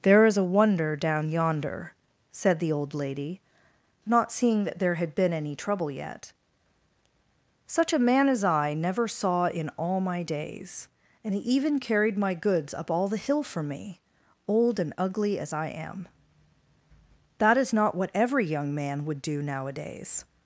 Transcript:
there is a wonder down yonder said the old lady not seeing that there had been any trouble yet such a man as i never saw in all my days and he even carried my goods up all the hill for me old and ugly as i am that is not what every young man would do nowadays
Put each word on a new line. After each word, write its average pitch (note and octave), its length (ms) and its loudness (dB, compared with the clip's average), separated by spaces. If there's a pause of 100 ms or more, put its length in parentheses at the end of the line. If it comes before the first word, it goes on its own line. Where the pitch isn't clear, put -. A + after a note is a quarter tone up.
there G#3 220 10
is G#3+ 120 4
a G3 60 2
wonder F3+ 520 4
down D#3 340 0
yonder D#3+ 640 -2 (380)
said F3 280 2
the E3 120 0
old D3 240 -2
lady C#3+ 480 -6 (600)
not A3+ 280 2
seeing A3 320 2
that - 160 -4
there F3 160 2
had D#3+ 180 -4
been F#3 180 2
any D3+ 240 -4
trouble F3+ 360 -4
yet D3 420 -12 (1300)
such - 260 0
a D4+ 60 2
man B3+ 280 4
as B3 160 2
i D3+ 300 2
never F#3+ 340 -2
saw F3+ 380 0
in E3 320 -2
all F#3 240 -2
my F3 220 -2
days D#3 640 -8 (360)
and G3+ 120 -2
he G3+ 60 -2
even C#4 380 2
carried G#3+ 380 2
my G3 160 0
goods E3+ 400 0
up - 160 -8
all F3+ 200 0
the G#3+ 80 -2
hill C#4+ 260 0
for - 180 -6
me D3 380 -8 (480)
old A3+ 320 2
and D#3 180 -2
ugly G3+ 400 0
as D3+ 160 -6
i D#3 140 -4
am D#3+ 400 -10 (1300)
that A3+ 220 4
is B3+ 120 0
not G#3+ 220 2
what F#3 220 -2
every A#3+ 320 2
young D3 260 -2
man C#3+ 320 -4
would D3 160 -4
do D3 220 -4
nowadays C#3 840 -8 (200)